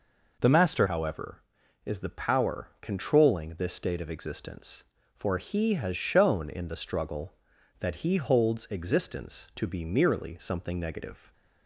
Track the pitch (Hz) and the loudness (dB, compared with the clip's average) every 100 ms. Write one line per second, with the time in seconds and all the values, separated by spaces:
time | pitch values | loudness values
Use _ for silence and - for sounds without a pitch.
0 | _ _ _ _ 123 151 180 - 95 82 | _ _ _ _ 6 6 6 4 2 2
1 | 80 - - - _ _ _ _ - 101 | -2 -4 -10 -12 _ _ _ _ -6 -4
2 | 87 - - 131 107 71 - _ - 95 | -6 -6 0 2 2 -2 -12 _ -6 -6
3 | - 151 147 90 80 82 90 - 92 87 | 4 6 6 4 -4 -4 -4 -2 -2 -2
4 | 80 80 - 73 - - - - - _ | -4 -6 -6 -8 -10 -10 -10 -10 -12 _
5 | _ _ 104 90 - 208 220 190 98 90 | _ _ -2 -2 -2 0 0 0 -2 -4
6 | - 175 196 101 76 - 85 80 - 82 | 2 4 4 2 -2 -6 -6 -6 -4 -4
7 | 80 76 87 _ _ _ _ _ 92 - | -2 -6 -8 _ _ _ _ _ -4 -2
8 | 165 185 131 127 113 113 - 98 85 156 | -2 0 4 4 4 0 -6 -6 0 0
9 | - 69 - - - - - 87 80 107 | 0 -6 -8 -10 -12 -6 -4 -4 -2 2
10 | 170 107 - 82 - 87 - 87 82 78 | 2 0 -4 -10 -4 -4 -2 -4 -4 -6
11 | 64 - - _ _ _ | -10 -14 -20 _ _ _